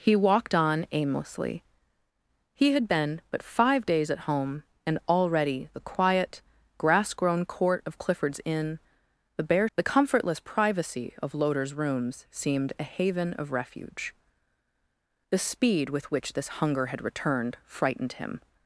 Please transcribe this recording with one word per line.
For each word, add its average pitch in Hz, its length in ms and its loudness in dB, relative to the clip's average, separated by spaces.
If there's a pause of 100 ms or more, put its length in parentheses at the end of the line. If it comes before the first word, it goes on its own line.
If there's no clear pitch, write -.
He 214 140 6
walked 202 400 4
on 156 360 4
aimlessly. 147 680 -2 (920)
He 277 160 4
had 277 160 2
been 156 420 0
but - 140 -6
five 254 420 2
days 156 240 2
at - 160 -4
home, 143 380 -2 (200)
and 160 140 0 (100)
already 160 680 0
the - 60 -12
quiet, 185 640 0 (380)
grass 175 340 4
grown 175 320 2
court 180 400 0
of - 140 -8
Clifford's 147 440 -2
Inn, 156 360 -2 (580)
the 160 60 -2
bare 185 340 2
the - 120 -2
comfortless 269 520 2
privacy 190 840 -2
of 139 120 -4
Loder's 143 380 0
rooms 135 580 -4
seemed 139 480 -2
a - 40 -6
haven 175 520 -2
of 143 160 -8
refuge. - 640 -6 (1160)
The 190 80 0
speed 185 500 0
with 139 220 -6
which - 240 -4
this - 140 -4
hunger 139 440 0
had - 80 -8
returned 123 640 -2
frightened - 480 -2
him. - 300 -10 (220)